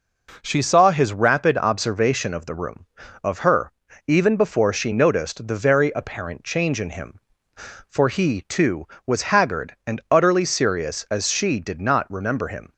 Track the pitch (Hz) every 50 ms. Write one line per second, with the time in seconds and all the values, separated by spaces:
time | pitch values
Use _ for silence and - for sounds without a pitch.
0 | _ _ _ _ _ - - - - - - 147 131 - - 170 185 196 175 147
1 | 139 107 101 98 113 117 131 147 - 170 139 - - 110 110 104 - 120 101 98
2 | 113 123 131 - - 107 85 82 82 80 80 82 90 58 - - - _ _ -
3 | - - - - - 101 92 - - - 156 85 - - _ _ _ _ - -
4 | _ - 151 175 180 214 220 196 214 - - 117 107 101 101 - - 117 104 110
5 | 147 170 113 87 78 - - - 113 110 113 104 110 135 139 139 147 147 - 117
6 | - - - - 92 85 85 - _ - - 170 170 165 139 110 101 87 78 92
7 | 71 57 - - _ _ _ _ _ _ _ - - - - - - _ - -
8 | 139 131 - - 190 156 113 92 - _ - - 170 120 90 76 69 _ - -
9 | _ - 123 110 - - 208 202 185 127 90 80 - - - _ _ 120 113 107
10 | _ _ - 165 170 180 180 185 185 - - - 135 107 92 87 80 76 - -
11 | - _ 107 104 - - - - 202 196 143 104 87 101 90 80 95 123 139 120
12 | - _ 98 95 95 110 131 123 92 76 - - 53 - _